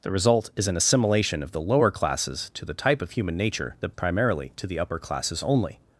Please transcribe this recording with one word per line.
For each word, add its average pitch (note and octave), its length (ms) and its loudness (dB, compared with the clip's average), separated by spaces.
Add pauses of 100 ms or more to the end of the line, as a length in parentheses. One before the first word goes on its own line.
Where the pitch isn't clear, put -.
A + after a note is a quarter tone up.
The G2 80 -2
result A2 440 4
is G2+ 120 0
an F2+ 100 0
assimilation G#2 640 2
of C#2 80 -8
the D#2+ 100 -6
lower A2 300 4
classes C#2 640 -4
to - 100 -10
the D#2+ 80 -8
type C#3+ 300 2
of F2 80 -10
human F2 260 -2
nature G2 440 -2
that F#2 120 -4
primarily F2 640 0
to - 100 -8
the F2+ 120 -4
upper E2+ 200 -4
classes - 440 -6
only. A#2+ 380 0 (180)